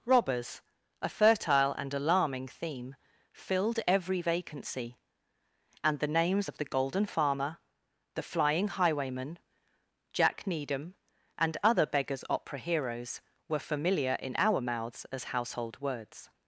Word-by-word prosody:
Robbers, 135 - +3 0.4
a - - -2
fertile 150 -11 +5
and 140 -1 -5
alarming 140 -3 +2
theme, 130 -2 -7 0.4
filled 205 +5 -1
every 185 0 +3
vacancy; 150 -8 -3 0.9
and 155 -2 +3
the 150 - +1
names 175 +6 +2
of - - -8
the 150 -2 -5
Golden 135 +10 +1
Farmer, 145 -3 0 0.6
the - - -3
Flying 165 +4 +2
Highwayman, 145 -4 0 0.7
Jack - - +2
Needham, 150 0 -3 0.4
and 160 -1 +1
other 225 -7 +6
Beggars' 140 -2 -1
Opera 140 - -3
heroes, 125 -7 -2 0.3
were 155 -1 +1
familiar 150 -3 0
in 130 - -5
our 210 -4 +4
mouths 120 -1 -4
as 130 -1 -5
household 120 0 -4
words. 130 -6 -6
150 Hz, 125 wpm, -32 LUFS, 130-175 Hz, 0.9 s, other